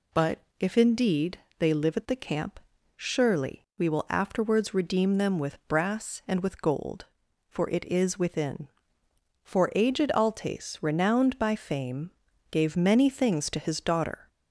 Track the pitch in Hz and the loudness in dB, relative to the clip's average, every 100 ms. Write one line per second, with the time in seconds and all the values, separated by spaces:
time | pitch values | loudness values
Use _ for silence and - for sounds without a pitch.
0 | _ 165 160 - _ _ 185 - 233 233 | _ 0 0 -2 _ _ 2 4 4 4
1 | 240 147 165 - _ _ 165 156 160 180 | 2 2 0 -6 _ _ 0 2 0 -2
2 | - 254 - 151 196 - _ _ _ _ | -4 -6 -4 -6 -6 -10 _ _ _ _
3 | - - 240 170 131 - _ - 170 151 | -6 2 2 2 -2 -8 _ -2 0 0
4 | - 175 196 - 220 220 202 190 175 185 | -2 -2 -2 -2 2 0 2 -4 0 2
5 | 190 196 202 180 139 - _ 156 185 220 | 2 2 0 0 -4 -8 _ -2 0 -6
6 | - - - 185 190 - 165 139 - - | -10 -12 -4 -2 -2 -2 -2 -2 -6 -12
7 | - _ _ _ _ - - 175 - 180 | -16 _ _ _ _ -6 -2 -2 -2 0
8 | 185 185 175 - 147 - 147 _ _ _ | 0 0 -4 -2 -6 -6 -14 _ _ _
9 | _ _ _ _ _ 196 175 190 240 254 | _ _ _ _ _ 0 2 2 0 2
10 | 285 - 220 214 - - - - 156 160 | 0 2 0 -2 -8 -8 -10 -6 -2 2
11 | 190 240 262 254 214 214 - 143 127 131 | 2 2 2 0 -2 -2 -4 -6 -4 -8
12 | 170 _ _ _ _ 160 156 170 180 226 | -10 _ _ _ _ 0 0 2 4 4
13 | 277 - 254 156 - 156 - 156 - 165 | 4 2 0 0 -2 -4 -4 -4 -2 -2
14 | 156 - - _ _ | -2 -8 -18 _ _